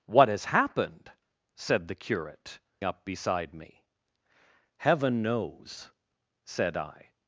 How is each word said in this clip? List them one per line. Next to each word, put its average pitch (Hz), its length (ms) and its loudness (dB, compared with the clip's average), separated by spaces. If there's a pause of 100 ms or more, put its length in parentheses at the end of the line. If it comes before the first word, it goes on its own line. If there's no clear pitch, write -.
"What 120 240 8
has 104 160 -2
happened?" 120 680 -2 (420)
said 92 340 -2
the 101 60 -6
curate, 80 640 -8 (260)
up 92 220 -6
beside 90 480 -4
me. - 320 -20 (920)
"Heaven 135 440 2
knows!" 107 720 -6 (520)
said 87 320 -2
I. 76 340 -10 (160)